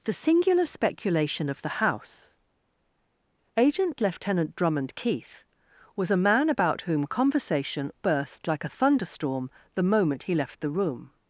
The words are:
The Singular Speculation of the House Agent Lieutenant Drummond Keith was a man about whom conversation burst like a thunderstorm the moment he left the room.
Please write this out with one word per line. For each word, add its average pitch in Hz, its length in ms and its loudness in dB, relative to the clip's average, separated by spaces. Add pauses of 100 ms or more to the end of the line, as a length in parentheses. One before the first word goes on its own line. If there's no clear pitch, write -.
The 220 100 -2
Singular 349 520 4
Speculation 165 800 -2
of 139 140 -6
the - 160 -6
House - 580 -4 (1200)
Agent 294 460 2
Lieutenant 180 540 0
Drummond 151 400 -2
Keith - 500 -6 (500)
was 185 140 -4
a 196 80 4
man 214 320 4
about 190 320 0
whom 151 240 0
conversation 160 880 0
burst 143 540 -2
like 156 160 -2
a 151 40 -6
thunderstorm 147 800 0 (280)
the 185 80 2
moment 185 400 2
he 185 100 -2
left 143 280 -2
the 151 60 -2
room. 147 440 -4 (180)